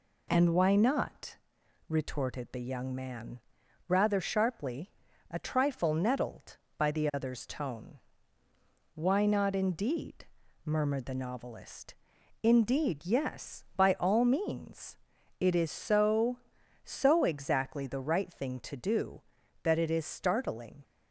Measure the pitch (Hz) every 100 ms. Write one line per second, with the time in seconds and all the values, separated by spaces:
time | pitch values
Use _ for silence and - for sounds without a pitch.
0 | _ _ _ 170 175 165 185 202 233 294
1 | - - - - _ _ _ _ _ 160
2 | - - 131 131 120 127 123 127 131 131
3 | 131 120 120 120 _ _ _ _ - 180
4 | 208 196 - 208 226 - 139 123 185 _
5 | _ _ _ 175 - 254 277 - 160 156
6 | 196 254 131 - - - _ _ 151 151
7 | 151 139 135 127 - - 139 113 101 -
8 | _ _ _ _ _ _ _ _ _ -
9 | 170 196 208 208 202 190 190 165 214 330
10 | - - - - - _ 151 156 147 139
11 | 123 131 127 127 123 107 - - - -
12 | _ _ _ - 226 240 214 262 302 147
13 | 175 240 311 - - - - - 190 -
14 | 180 220 247 285 392 123 120 - - -
15 | _ _ _ _ 185 175 165 - - 208
16 | 214 220 233 247 _ _ _ _ - -
17 | 269 339 233 147 139 139 135 143 135 135
18 | 131 170 - - 135 127 - 127 185 220
19 | 117 - _ _ _ _ 160 160 160 165
20 | 156 - 180 214 240 113 117 139 - _
21 | _